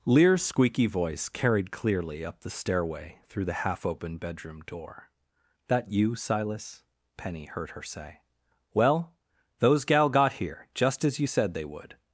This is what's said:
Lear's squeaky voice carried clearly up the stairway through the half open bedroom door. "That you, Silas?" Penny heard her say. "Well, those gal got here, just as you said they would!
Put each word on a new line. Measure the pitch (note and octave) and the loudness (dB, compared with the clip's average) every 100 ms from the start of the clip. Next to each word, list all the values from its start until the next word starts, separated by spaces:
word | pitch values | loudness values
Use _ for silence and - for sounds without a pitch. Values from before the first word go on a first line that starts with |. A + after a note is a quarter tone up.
Lear's | - C3 F3+ F#3 | 6 6 6 4
squeaky | - - B2+ A#2+ A2+ | 0 2 2 4 0
voice | F#2+ E2+ D2+ - | 2 -2 -4 -10
carried | - B2+ G#2+ F#2 | 0 2 2 0
clearly | - A2 F#2+ E2 D2+ | -4 0 0 -2 -8
up | E2 - | -10 -10
the | - | -12
stairway | - - F2+ E2+ D2+ D#2 - _ | -8 -2 0 -2 -6 -12 -20 _
through | G2+ | -4
the | F2 - | -4 -2
half | G2 F2 | -4 -2
open | F2+ D#2 E2 E2 | -4 -4 -8 -8
bedroom | E2+ E2 D#2+ D#2 | -8 -10 -14 -16
door. | - E2+ D#2 - - _ _ _ _ _ - | -14 -12 -12 -16 -20 _ _ _ _ _ -2
"That | B2 G#2+ | -2 0
you, | G2+ G#2+ | 2 2
Silas?" | A#2 - G#2+ G#2+ G#2+ - - _ _ _ - | 0 -2 -2 -2 -6 -12 -18 _ _ _ -12
Penny | F#2+ D#2+ | -10 -10
heard | D2+ - D#2+ | -10 -10 -10
her | - | -12
say. | - - D2+ D#2 _ _ _ _ _ | -12 -14 -14 -18 _ _ _ _ _
"Well, | G#2 B2 D#3+ E3 _ _ _ _ _ | 2 4 2 -2 _ _ _ _ _
those | A#2 D3 | 4 4
gal | - D3+ D3 | 4 4 6
got | C#3 C3+ | 4 4
here, | - D#2+ - - | 0 -6 -6 -14
just | - B2+ - | 0 0 2
as | D3+ C3 | 0 0
you | C#3+ | 0
said | - G#2 | 0 0
they | E2 D2+ | -4 -8
would! | D2+ - - _ | -10 -16 -20 _